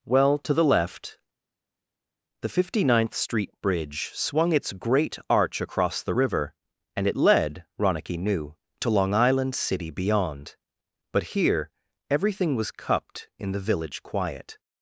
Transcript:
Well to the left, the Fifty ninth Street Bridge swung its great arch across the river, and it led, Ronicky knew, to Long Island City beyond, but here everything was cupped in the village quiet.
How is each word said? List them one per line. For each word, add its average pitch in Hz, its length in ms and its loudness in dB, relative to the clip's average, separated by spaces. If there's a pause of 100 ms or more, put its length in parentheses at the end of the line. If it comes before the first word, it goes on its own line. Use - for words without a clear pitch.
Well 139 340 4
to - 160 -2
the 160 100 4
left, 95 540 0 (1200)
the 113 80 -4
Fifty 185 340 0
ninth 117 300 4
Street - 380 -2 (100)
Bridge 80 540 -2
swung 165 360 0
its 147 220 0
great 123 460 -2 (100)
arch 101 320 2
across 90 400 -2
the 90 140 -4
river, 87 420 0 (400)
and 98 120 0
it - 100 0
led, 92 480 2 (140)
Ronicky 90 400 -2
knew, 87 360 -2 (260)
to 120 100 0
Long 98 240 2
Island 131 400 2
City 80 340 -4
beyond, 87 680 -2 (560)
but 98 240 -2
here 101 360 0 (400)
everything 170 440 0
was 110 160 -2
cupped - 580 -4 (100)
in 98 140 -4
the 98 120 -4
village 82 380 -2
quiet. 85 560 -6 (240)